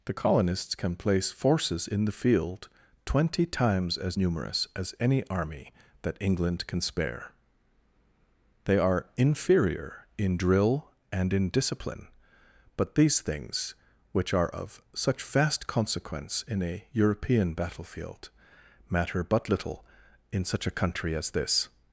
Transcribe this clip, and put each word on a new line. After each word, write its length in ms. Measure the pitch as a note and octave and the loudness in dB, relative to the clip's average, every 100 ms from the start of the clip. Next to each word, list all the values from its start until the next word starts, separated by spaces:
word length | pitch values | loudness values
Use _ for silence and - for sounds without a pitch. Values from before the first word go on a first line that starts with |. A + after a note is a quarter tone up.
The 80 | - | -6
colonists 600 | - A3 E3 F2+ F#2 - | 0 4 4 4 0 -4
can 200 | - F#2 | -4 -4
place 360 | F2 G#2+ F#2+ - | -2 2 2 0
forces 560 | - C3 D#3 - E2 - | 0 2 2 0 -4 -2
in 180 | G2+ | 0
the 60 | G#2+ | 0
field 580 | - B2 G#2 D#2+ F#2 - _ _ _ | 0 2 2 0 -8 -16 _ _ _
twenty 400 | - C3+ D#3+ - | -2 2 2 0
times 520 | E3+ - A#2+ F#2+ F2+ - | -2 2 2 4 0 -2
as 200 | F#2 | -2
numerous 540 | G2 F2+ E2 G#1 - - - | 0 0 0 -4 -6 -6 -6
as 180 | F2+ - | -8 -2
any 260 | A#2+ C3+ - | 2 2 0
army 440 | F#2+ D#2+ D2+ - _ - _ | -4 -4 -8 -14 _ -20 _
that 140 | E2+ - | -8 -2
England 460 | G2 F2 F2 F2 - | 0 2 0 -2 -4
can 140 | F2+ | -4
spare. 520 | - - C#2+ A#1+ - _ _ _ _ _ _ _ _ _ _ _ _ _ | -4 -2 -4 -6 -14 _ _ _ _ _ _ _ _ _ _ _ _ _
They 140 | - G2 | 0 2
are 300 | F2+ F2+ - - | 4 0 -2 2
inferior 880 | C3+ D3+ - F#3 G2 D2+ D2 - _ - | 2 2 2 4 4 -2 -8 -16 _ -2
in 200 | G2 F2 | 0 2
drill 560 | F2+ F#2+ G#2+ C#3 - _ _ | 4 4 4 0 -6 _ _
and 220 | F#2+ F#2 | -2 2
in 160 | G2 F#2+ | 2 2
discipline, 600 | C3 - - - - - - _ _ _ _ _ - | 0 -2 -6 -8 -10 -16 -20 _ _ _ _ _ -4
but 180 | G2 | 0
these 260 | - D#3 - | 4 4 2
things, 540 | - D2+ A#1+ - - - _ _ _ | -2 -6 -6 -8 -8 -12 _ _ _
which 200 | F#2+ - | -2 0
are 160 | F#2 E2+ | 2 0
of 320 | F#2 F#2 - _ | -2 -12 -14 _
such 280 | - - B2+ | -2 -2 -2
vast 440 | - C3+ D3+ - - | -2 0 2 0 -2
consequence 760 | - G#2+ - - D2+ D2 - - | -2 -2 -4 -8 -10 -6 -8 -4
in 160 | G2+ | -2
a 240 | F2 F#2 - | -2 -4 -6
European 640 | A2+ G#2+ G2+ - A#2+ F2+ | 2 2 2 0 2 2
battlefield, 760 | D#2+ E2+ - E2+ - E2 - - _ _ - - _ - | -2 -6 -8 -14 -12 -14 -14 -20 _ _ -20 -20 _ -2
matter 360 | F2 E2+ F2+ | -2 0 -2
but 240 | E2+ A2 - | 2 0 2
little 360 | G2 - - - - - _ _ | -2 -2 -10 -14 -20 -20 _ _
in 140 | G2 | -4
such 220 | F2+ - F#2 | -2 -2 -4
a 100 | - | -2
country 380 | F2+ - E2+ | -2 -2 -4
as 160 | D#2 - | -4 -2
this. 400 | - - - - _ _ | -4 -2 -2 -4 _ _